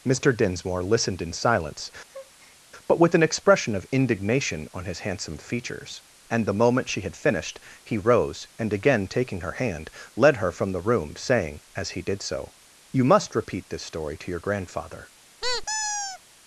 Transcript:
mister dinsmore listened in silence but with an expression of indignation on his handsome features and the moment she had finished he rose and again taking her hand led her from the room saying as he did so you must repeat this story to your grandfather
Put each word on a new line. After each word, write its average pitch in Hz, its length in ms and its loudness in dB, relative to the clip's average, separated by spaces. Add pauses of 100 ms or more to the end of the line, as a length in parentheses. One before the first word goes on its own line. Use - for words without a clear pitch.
mister 131 300 4
dinsmore 92 500 0
listened 98 380 0
in 85 100 -6
silence 87 600 0 (960)
but 156 140 4
with 170 160 6
an 160 80 8
expression 160 500 4
of 95 160 -4
indignation 113 840 0
on 90 140 -10
his 90 140 -6
handsome 87 360 -8
features - 680 -10 (260)
and 117 160 2
the 110 80 0
moment 120 340 4
she - 140 -6
had 92 140 -8
finished - 440 -2 (240)
he 117 140 -2
rose 90 580 2
and 110 160 -2
again 104 360 2
taking 117 340 -2
her 82 120 -6
hand 90 360 -6 (260)
led 135 200 8
her 95 160 0
from 101 180 -2
the 92 120 -4
room 90 340 0
saying 85 460 -2 (120)
as - 240 -8
he 85 60 -8
did 98 180 -4
so - 320 -8 (380)
you 131 120 2
must 180 300 4
repeat 107 360 -4
this 82 120 -8
story 78 360 -8
to - 120 -12
your 87 100 -4
grandfather 90 680 -6 (1400)